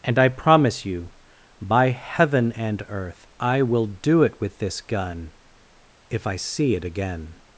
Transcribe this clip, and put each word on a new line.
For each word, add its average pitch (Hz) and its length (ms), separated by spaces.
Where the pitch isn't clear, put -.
And 120 140
I 131 120
promise 143 560
you, 87 240
by 117 280
Heaven 127 640
and 107 380
earth, 95 380
I 127 240
will 117 240
do 147 360
it - 160
with 101 200
this 98 220
gun 87 500
if 113 160
I 95 120
see 131 380
it 85 100
again 87 500